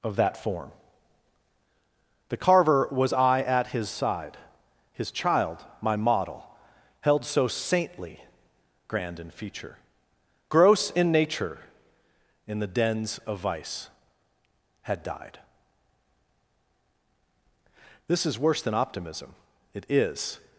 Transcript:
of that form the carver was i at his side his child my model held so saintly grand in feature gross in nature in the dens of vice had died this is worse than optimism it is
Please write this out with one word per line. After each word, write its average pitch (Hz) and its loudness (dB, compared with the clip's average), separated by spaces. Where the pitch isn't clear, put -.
of 107 -4
that 98 2
form 85 -6
the 120 -4
carver 156 6
was 131 2
i 131 4
at 127 0
his 113 -4
side 90 -4
his - -8
child 110 0
my 110 0
model 104 0
held 147 2
so 131 0
saintly 107 -4
grand 90 -6
in 85 -14
feature - -14
gross 190 6
in 175 2
nature 107 0
in 107 -6
the 107 -4
dens 110 -2
of 107 -6
vice 87 -6
had 92 -4
died - -12
this 175 0
is 123 -2
worse 151 0
than 113 -2
optimism 87 -6
it 101 -8
is 110 0